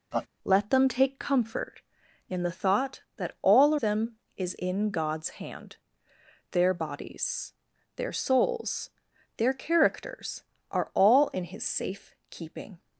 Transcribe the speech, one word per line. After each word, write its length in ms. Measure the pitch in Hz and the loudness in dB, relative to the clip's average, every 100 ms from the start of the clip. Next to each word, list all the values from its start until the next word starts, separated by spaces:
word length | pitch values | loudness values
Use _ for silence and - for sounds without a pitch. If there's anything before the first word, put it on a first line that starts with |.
| _ 120 - _ | _ -6 -6 _
Let 280 | - 190 - | 0 0 2
them 160 | 262 262 | 2 2
take 320 | 254 277 _ | 2 0 _
comfort 640 | - 269 220 - - - _ _ _ _ _ | -2 0 0 -6 -8 -12 _ _ _ _ _
in 140 | 180 | -2
the 100 | 175 | -2
thought 500 | 170 190 208 269 - _ - | 0 0 2 0 -8 _ -8
that 180 | 185 - | -8 0
all 340 | 190 226 294 | 6 6 6
them 420 | 302 214 208 233 - _ - | 4 0 0 -2 -6 _ -6
is 180 | 180 | -6
in 360 | - 180 190 214 | -4 -2 0 -2
God's 500 | 175 156 156 - - | -2 -2 -4 -6 -10
hand. 360 | 156 76 - - _ _ _ _ - _ _ | -10 -10 -14 -20 _ _ _ _ -20 _ _
Their 240 | 180 180 | 2 2
bodies, 800 | 175 151 143 - - - - - _ _ _ _ - | 0 -4 -6 -10 -8 -8 -8 -12 _ _ _ _ -6
their 160 | - | -4
souls, 760 | - - 262 190 60 - - - _ _ _ _ - | -4 0 2 2 0 -4 -8 -10 _ _ _ _ -2
their 160 | 233 | -2
characters 920 | 269 - 330 226 - - - - - _ _ _ | -2 0 4 4 2 -12 -10 -12 -14 _ _ _
are 200 | 180 - | -2 0
all 340 | - 196 262 294 | 4 6 6 4
in 160 | 185 | -2
His 200 | 175 175 | -6 -10
safe 520 | - - 175 196 - _ _ | -8 -6 -6 -6 -14 _ _
keeping. 500 | - 156 - - 170 _ | -12 -10 -10 -12 -14 _